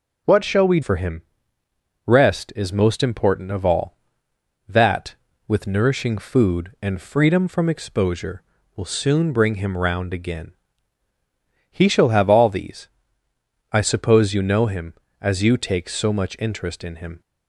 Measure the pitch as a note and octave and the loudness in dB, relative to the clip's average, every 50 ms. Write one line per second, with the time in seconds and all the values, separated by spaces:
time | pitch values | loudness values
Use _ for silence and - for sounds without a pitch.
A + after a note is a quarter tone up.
0 | _ _ _ _ _ - F#3+ G#3 G3+ - - G3 F#3+ F#3 F#3 E3 C3 - G2 E2 | _ _ _ _ _ 2 2 2 2 0 0 2 2 4 2 0 0 -2 -4 -4
1 | F#2 F2 D#2+ E2 _ _ _ _ _ _ _ _ _ _ _ _ _ _ _ _ | -4 -6 -8 -10 _ _ _ _ _ _ _ _ _ _ _ _ _ _ _ _
2 | _ - A#2 C3+ C#3 G#2+ F2 - - - - G#2+ G2+ F#2 G2 G2+ G#2 A2+ - - | _ 2 4 6 6 4 2 -2 -12 -14 -8 -8 -6 -4 0 2 2 2 2 0
3 | - B2+ A2 - - G2+ F#2+ - F#2+ F#2 G2 G2 F#2+ F2+ E2+ - - - _ _ | -4 -4 -2 0 0 0 0 0 -6 -8 -8 -2 0 0 0 0 -2 -8 _ _
4 | _ _ _ _ _ _ _ _ _ _ _ _ _ - F#2+ A2+ A#2 G#2 F#2 - | _ _ _ _ _ _ _ _ _ _ _ _ _ 0 2 4 4 4 2 -2
5 | _ - - _ _ _ _ _ _ - A2 G2+ - G2+ F#2+ G2+ A2+ C3+ C3+ - | _ -12 -20 _ _ _ _ _ _ -4 -4 -2 -2 -2 -2 0 0 0 -2 -2
6 | - A#2+ A2+ - - - - C3+ A2+ F#2+ F2 F2 F2 - _ _ - G2+ F#2+ F2 | -4 -6 -6 -6 -8 0 2 2 2 2 0 -4 -6 -10 _ _ -6 -6 -6 -6
7 | - - - C#3+ D3+ D#3 E3+ F#3 F#3 F3 - F3+ E3+ E3 D#3 - - - _ A#2 | -10 -6 -2 0 2 2 2 2 0 -2 -2 -2 -2 -2 -4 -6 -10 -6 _ 0
8 | G2 F#2 F2 - - E2+ F2+ - _ _ _ _ _ _ _ - F#2+ - - - | 0 0 -2 -4 -8 -10 -10 -12 _ _ _ _ _ _ _ -12 -10 -8 -8 -4
9 | - C#3 C#3+ D#3 E3+ E3 C3 A2+ A2 A2 A2 F#2+ G2+ G2 F#2 F2+ F2+ F2 F2 F2+ | -2 0 0 2 0 0 2 2 2 2 0 -4 -4 -4 -2 -2 -2 -2 -2 -2
10 | F2+ F2+ F#2 F2 E2+ F2 E2+ D#2+ E2 E2 _ _ _ _ _ _ _ _ _ _ | -6 -6 -8 -8 -8 -8 -10 -10 -12 -16 _ _ _ _ _ _ _ _ _ _
11 | _ _ _ _ _ _ _ _ _ _ _ _ _ _ _ - F3+ G3+ - - | _ _ _ _ _ _ _ _ _ _ _ _ _ _ _ 0 0 2 4 2
12 | E3 B2 A2 G#2 G2 F#2+ G#2 A2+ A#2+ A2 F#2 F#2 - - - - - _ _ _ | 2 4 4 2 4 6 6 6 4 4 0 -4 -8 -10 -18 -20 -20 _ _ _
13 | _ _ _ _ _ _ _ _ _ _ _ _ _ _ - A2 G#2 - - G#2+ | _ _ _ _ _ _ _ _ _ _ _ _ _ _ -2 -2 0 0 -4 -2
14 | - A#2+ A2+ A2 A2 G2 G#2 G2+ F#2+ F#2+ G2+ G#2+ A#2 A2 G2 F2+ E2 E2+ - _ | 2 4 4 6 4 2 0 -2 0 2 2 2 2 0 -2 -6 -10 -12 -16 _
15 | _ _ _ _ - G2+ G2 F2 G2+ A2 B2+ A#2+ - - G2 F2+ - - - - | _ _ _ _ -4 -4 -2 2 2 2 2 2 0 -4 -4 -4 -4 -6 -8 -4
16 | - G#2+ G#2 G2+ F#2+ F2+ - - A2+ A2 G2+ - - F2 - _ - F2 E2+ E2 | -2 -2 -2 -2 -4 -6 -6 -8 -8 -8 -6 -6 -8 -8 -8 _ -12 -14 -12 -10
17 | F2 E2+ E2 - _ _ _ _ _ | -12 -12 -12 -14 _ _ _ _ _